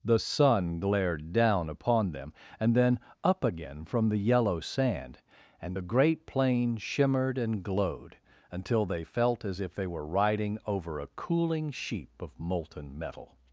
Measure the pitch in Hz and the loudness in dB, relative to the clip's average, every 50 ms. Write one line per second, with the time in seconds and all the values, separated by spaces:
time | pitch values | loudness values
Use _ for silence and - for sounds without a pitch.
0 | - 110 117 92 - - - - 147 139 120 101 90 85 85 85 92 98 101 101 | 4 4 4 4 4 -2 2 4 6 6 6 4 2 0 -2 0 0 2 2 2
1 | 95 90 85 76 78 80 85 113 117 113 104 92 82 78 78 - - 123 120 113 | 2 0 0 -2 -6 -2 2 4 4 4 4 2 0 -4 -6 -4 0 2 2 2
2 | 107 92 76 67 67 73 - - - - - - 110 117 117 123 123 123 123 120 | 2 0 -2 -6 -10 -10 -12 -16 -20 -20 -6 0 2 4 4 6 4 4 2 0
3 | - - - _ - 175 185 _ - 117 87 80 80 69 71 76 80 - - 117 | -2 -16 -20 _ 0 0 0 _ 0 -2 -2 -4 -8 -8 -10 -10 -8 -2 0 2
4 | 110 110 104 104 101 113 123 123 117 107 90 - - - - - 131 127 98 71 | 2 2 2 2 2 4 4 4 4 2 0 -2 -4 -4 -2 0 0 0 0 -2
5 | 65 65 67 - _ _ - - - - _ _ - 90 92 95 92 87 110 127 | -8 -12 -16 -20 _ _ -20 -20 -20 -20 _ _ -8 -6 -6 -6 -6 0 2 2
6 | 143 160 165 160 _ - - 131 135 131 127 120 120 120 117 110 - - - - | 4 4 2 -2 _ -4 -2 0 2 2 2 2 0 0 -2 -4 -6 -6 0 2
7 | 139 139 135 131 131 131 127 131 120 110 113 101 90 101 95 101 101 87 73 62 | 2 2 2 0 0 -2 -2 -2 -2 -2 -2 -4 -2 -2 0 0 0 0 -2 -6
8 | - - - _ _ _ - _ _ _ 90 90 90 - 117 113 107 90 95 82 | -12 -18 -20 _ _ _ -20 _ _ _ -10 -10 -4 0 0 0 2 0 -2 -4
9 | 82 - - 120 120 123 120 - - 101 92 92 101 90 _ - 95 90 85 80 | -6 -6 -2 0 0 0 0 -2 -4 -6 -4 -4 -6 -6 _ -6 -4 -4 -4 -6
10 | 76 76 85 95 104 107 107 104 107 104 104 107 _ - 101 95 82 82 78 73 | -6 -2 0 2 2 2 2 0 -2 -2 -4 -4 _ -4 -4 -4 -4 -4 -6 -6
11 | 71 - _ - - - 170 170 170 165 165 156 156 151 131 - - - 113 90 | -8 -8 _ -14 -4 -2 -2 0 0 -2 -2 -4 -4 -6 -8 -8 -6 -6 -6 -6
12 | 65 - _ - 87 78 - - 80 85 92 87 76 - - - 73 69 69 80 | -6 -10 _ -12 -12 -12 -10 -8 -4 -2 -2 -2 -2 -6 -12 -12 -12 -10 -10 -8
13 | 82 71 - 65 67 - - _ _ _ | -8 -8 -8 -12 -16 -18 -20 _ _ _